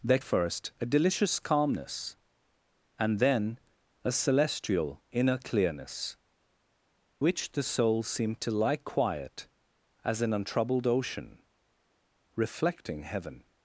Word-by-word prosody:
There 130 Hz, +2 st, +5 dB
first 85 Hz, -9 st, -1 dB
a 120 Hz, -, -2 dB
delicious 180 Hz, -, +3 dB
calmness, 150 Hz, -1 st, 0 dB, 0.8 s
and 110 Hz, -2 st, +1 dB
then 120 Hz, -3 st, +2 dB, 0.4 s
a 125 Hz, -, -1 dB
celestial 120 Hz, -, +2 dB
inner 130 Hz, +1 st, +3 dB
clearness, 90 Hz, -, -2 dB, 1.1 s
which 170 Hz, +3 st, +1 dB
the 140 Hz, -, -1 dB
soul 115 Hz, -3 st, +2 dB
seemed 115 Hz, 0 st, -1 dB
to 115 Hz, -, -1 dB
lie 110 Hz, 0 st, +2 dB
quiet -, -, -3 dB, 0.6 s
as 115 Hz, 0 st, 0 dB
an 110 Hz, -2 st, +1 dB
untroubled 120 Hz, +5 st, 0 dB
ocean, 125 Hz, +2 st, -1 dB, 0.9 s
reflecting 75 Hz, -, -2 dB
heaven. 75 Hz, -, -8 dB
115 Hz, 105 wpm, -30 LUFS, 105-130 Hz, 1.1 s, There